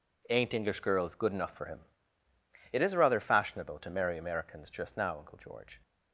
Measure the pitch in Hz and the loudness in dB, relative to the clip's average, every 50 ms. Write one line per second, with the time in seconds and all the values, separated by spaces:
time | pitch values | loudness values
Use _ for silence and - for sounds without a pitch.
0 | _ _ _ _ _ - 117 123 123 117 - 110 107 104 98 - - 104 98 95 | _ _ _ _ _ 0 2 2 2 2 0 -2 0 -2 -2 -2 0 2 2 2
1 | 87 85 - _ 113 107 95 95 87 - - - 73 80 80 - - _ _ _ | 2 0 -2 _ 0 0 2 0 -2 -4 -4 -10 -8 -8 -8 -12 -14 _ _ _
2 | _ _ _ _ _ _ _ _ _ _ _ - - - - 127 156 196 190 175 | _ _ _ _ _ _ _ _ _ _ _ -20 -14 -4 0 0 2 2 6 6
3 | 160 135 123 104 - - 113 104 101 - - 101 82 - 76 73 - 85 87 95 | 6 6 6 2 4 4 4 4 4 2 -8 -8 -8 -8 -10 -10 -10 -6 -2 0
4 | 92 87 87 80 82 87 85 82 80 - - 80 73 - - - 87 - - - | 0 0 -2 -2 -4 -4 -4 -4 -6 -6 -14 -16 -16 -12 -8 -8 -8 -6 -4 -2
5 | 101 90 82 76 78 - - - - - - 53 50 - - - _ _ _ _ | -2 -2 -2 -6 -12 -16 -20 -18 -16 -16 -16 -16 -16 -18 -20 -20 _ _ _ _
6 | _ _ | _ _